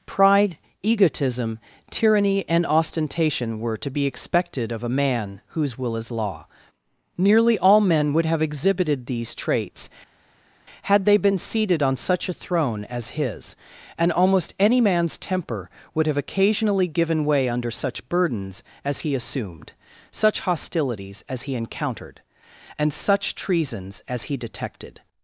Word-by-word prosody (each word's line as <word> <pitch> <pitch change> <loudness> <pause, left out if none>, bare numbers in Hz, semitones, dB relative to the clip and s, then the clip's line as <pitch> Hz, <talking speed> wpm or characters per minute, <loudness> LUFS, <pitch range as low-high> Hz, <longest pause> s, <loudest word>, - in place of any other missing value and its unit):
Pride, 195 -2 +4 0.3
egotism, 135 - +1 0.3
tyranny, 200 -3 +3
and 170 +1 +2
ostentation 155 -7 0
were 115 -1 -3
to 140 - -4
be 140 +1 -1
expected 140 -4 -1
of 115 0 -5
a 120 - -2
man 120 -7 -1
whose 145 -6 -3
will 125 -3 -3
is 115 +1 -6
law. 110 -6 -4 0.7
Nearly 220 +4 +5
all 195 +4 +7
men 155 -7 +3
would 165 +1 +2
have 160 -1 0
exhibited 155 -2 0
these 115 -2 -4
traits, - - -3 0.9
had 200 -1 +3
they 205 0 +7
been 200 -1 +2
seated 185 -5 0
on 135 -1 +2
such 180 +9 -1
a 180 - -2
throne 130 - -2
as 120 +5 -6
his; 125 -8 -4 0.4
and 170 +1 +3
almost 185 0 +2
any 230 +6 +5
man's 175 -7 +2
temper 120 - -4 0.2
would 160 0 +1
have 150 -2 0
occasionally 195 - +2
given 160 -1 0
way 140 -4 +3
under 120 0 -2
such 125 +1 -5
burdens 115 - -1 0.2
as 140 0 -2
he 150 -4 -2
assumed, 105 - -5 0.4
such 215 -1 +2
hostilities 130 - -3
as 125 -1 -4
he 135 -1 -4
encountered, 115 -2 -6 0.6
and 150 0 +2
such 200 +6 0
treasons 120 - -3
as 125 -3 -4
he 140 - -3
detected. 115 -2 -9
150 Hz, 145 wpm, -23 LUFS, 120-185 Hz, 0.9 s, all